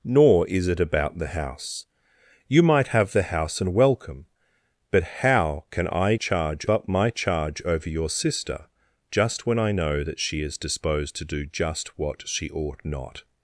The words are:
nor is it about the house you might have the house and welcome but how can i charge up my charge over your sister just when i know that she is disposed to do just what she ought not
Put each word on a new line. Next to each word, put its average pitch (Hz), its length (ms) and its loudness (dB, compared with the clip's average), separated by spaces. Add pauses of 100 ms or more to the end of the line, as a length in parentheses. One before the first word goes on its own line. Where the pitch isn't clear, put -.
nor 120 440 8
is 90 200 0
it 87 120 0
about 78 400 0
the 80 80 -4
house - 580 -8 (640)
you 151 160 6
might 151 240 4
have 107 240 2
the 101 120 2
house 80 380 -4
and 92 120 0
welcome 110 520 0 (640)
but 92 140 2
how 85 680 0
can 85 160 -2
i 95 280 2
charge 80 560 -2
up 107 180 0
my 98 220 2
charge 80 540 -4
over 82 260 -2
your 80 200 -4
sister - 560 -6 (440)
just - 360 -2
when 117 140 0
i 107 120 0
know 76 320 0
that 76 180 -6
she 76 220 -4
is 73 140 -6
disposed 76 600 -4
to - 80 -10
do 76 220 -6
just - 520 -6
what 73 300 -6
she - 220 -6
ought 76 340 -6
not 69 400 -8 (200)